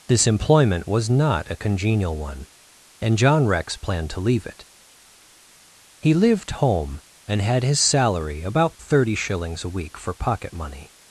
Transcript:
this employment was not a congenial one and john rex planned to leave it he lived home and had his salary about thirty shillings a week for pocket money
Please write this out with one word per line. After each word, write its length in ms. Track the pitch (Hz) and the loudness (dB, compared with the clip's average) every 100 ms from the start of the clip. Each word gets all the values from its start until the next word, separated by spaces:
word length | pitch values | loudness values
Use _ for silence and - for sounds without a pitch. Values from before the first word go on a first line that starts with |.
| - | 2
this 200 | 120 120 | 2 4
employment 600 | 107 - 156 123 87 87 | 2 4 4 4 0 -2
was 220 | 107 110 | -2 2
not 400 | 127 156 85 - | 2 2 -2 -4
a 60 | |
congenial 600 | 82 107 98 104 110 90 78 | -4 -2 0 0 0 0 -4
one 300 | 73 67 - - - - - - | -6 -10 -14 -18 -20 -20 -20 -6
and 160 | 110 110 | 0 4
john 300 | 127 156 120 | 4 4 2
rex 300 | 87 - - | 0 -2 -8
planned 320 | - 90 78 | -4 -4 -4
to 80 | - | -4
leave 260 | 101 120 | -2 -2
it 200 | - - - - - - - - - - - - - - - - | -4 -16 -20 -20 -20 -20 -20 -20 -20 -20 -20 -20 -20 -20 -20 -2
he 120 | 151 | 2
lived 380 | 160 226 214 - | 4 4 2 -2
home 500 | - 135 92 71 71 - - - | -2 0 0 -2 -10 -14 -18 -4
and 140 | 104 | -2
had 220 | 101 123 | 0 0
his 160 | 127 143 | 0 0
salary 640 | - 143 123 90 78 76 | 2 2 2 0 -4 -6
about 360 | 87 135 165 - | -4 0 0 -2
thirty 380 | - 143 113 | 0 2 2
shillings 480 | 107 - 95 82 85 | -2 -4 -4 -6 -6
a 60 | 90 | -6
week 280 | 92 78 - | -6 -8 -10
for 160 | - | -10
pocket 400 | 90 - 107 - | -4 -4 -4 -6
money 380 | 85 73 67 67 - - | -10 -10 -12 -18 -20 -20